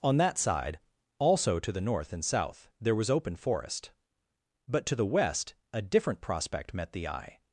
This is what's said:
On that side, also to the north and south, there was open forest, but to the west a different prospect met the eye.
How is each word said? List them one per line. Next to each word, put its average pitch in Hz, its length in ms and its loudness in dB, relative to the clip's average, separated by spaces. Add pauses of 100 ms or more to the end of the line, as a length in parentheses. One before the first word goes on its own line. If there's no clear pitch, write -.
On 139 140 4
that 170 200 2
side, 78 420 -2 (400)
also 139 400 4
to - 120 -4
the 92 100 -4
north 95 300 -2
and 87 140 -6
south, - 440 -2 (120)
there 110 140 4
was 110 160 2
open 135 240 0
forest, - 560 -4 (800)
but 139 180 -2
to 143 80 0
the 113 120 2
west 127 480 0 (180)
a 110 100 -2
different 110 380 2
prospect - 520 -4
met 87 200 -6
the 85 160 -6
eye. - 320 -10 (120)